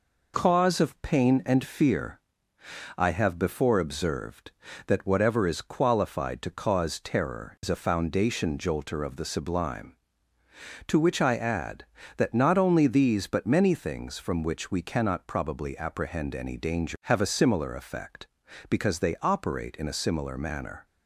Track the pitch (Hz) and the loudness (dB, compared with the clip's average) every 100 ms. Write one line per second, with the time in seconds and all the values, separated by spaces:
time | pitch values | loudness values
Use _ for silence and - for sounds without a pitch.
0 | _ _ _ - 185 175 180 165 160 - | _ _ _ 0 4 4 4 2 0 -2
1 | - 151 123 131 - 131 - - 147 85 | 0 4 6 4 4 0 0 2 2 4
2 | 58 - _ _ _ _ - - - - | -2 -12 _ _ _ _ -18 -16 -14 0
3 | 87 82 104 85 92 - 127 104 80 73 | 0 2 0 2 -2 2 2 2 0 -2
4 | 87 67 55 - - _ - - - 98 | -2 -2 -8 -14 -20 _ -20 -18 -2 0
5 | - 95 110 117 90 78 - - 131 113 | 2 4 4 4 0 0 -8 0 2 2
6 | 92 - 67 64 85 - - 95 82 - | 0 -4 -6 -6 -8 -4 0 0 0 -4
7 | - 113 73 57 57 - - 87 - 85 | -4 -2 -2 -6 -12 -10 -4 -2 0 0
8 | 82 95 113 - 90 69 90 78 71 78 | 0 0 0 0 -2 -2 -2 -4 -4 -6
9 | 73 67 80 - 76 87 78 53 - _ | -6 -8 -6 -6 -2 -2 -4 -6 -14 _
10 | _ _ _ _ _ - - - - 156 | _ _ _ _ _ -20 -18 -16 0 2
11 | 165 - 143 117 117 104 60 - - - | 2 2 0 2 0 -2 -4 -12 -20 -20
12 | - - 98 113 139 185 185 170 143 131 | -20 -2 0 4 4 6 6 6 6 6
13 | 131 104 - 95 101 156 196 156 - 64 | 4 2 0 -2 2 4 4 2 -2 -8
14 | 62 - - 85 80 80 - 95 - 123 | -10 -10 -4 -2 -2 -4 -4 -4 -2 0
15 | 107 90 - 95 78 71 71 65 78 - | 0 -2 -4 -4 -4 -4 -8 -6 -8 -6
16 | 76 82 71 69 64 60 80 85 80 - | -6 -4 -4 -6 -8 -6 -4 -2 -4 -6
17 | - 113 101 - 143 92 67 62 - 65 | -2 0 0 2 2 2 -2 -8 -10 -12
18 | - - - _ _ - - - 107 82 | -12 -18 -20 _ _ -20 -4 0 0 0
19 | 87 - 165 196 92 65 58 - 76 - | -2 0 -2 -2 -2 -6 -8 -8 -6 -4
20 | 113 80 69 65 76 76 58 50 _ _ | -2 -2 -4 -6 -6 -6 -8 -14 _ _